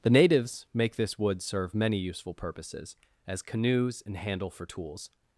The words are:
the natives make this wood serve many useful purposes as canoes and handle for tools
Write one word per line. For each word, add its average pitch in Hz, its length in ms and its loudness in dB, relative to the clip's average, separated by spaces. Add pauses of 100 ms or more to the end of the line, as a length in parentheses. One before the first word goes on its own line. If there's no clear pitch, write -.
the 123 60 4
natives 135 640 6
make 117 220 0
this 110 220 -2
wood 98 240 0
serve 92 320 -4
many 107 240 2
useful 90 360 -6
purposes - 640 -12 (320)
as 95 140 -6
canoes 123 640 0
and 101 100 -8
handle 95 340 -4
for 90 160 -12
tools 82 460 -12 (280)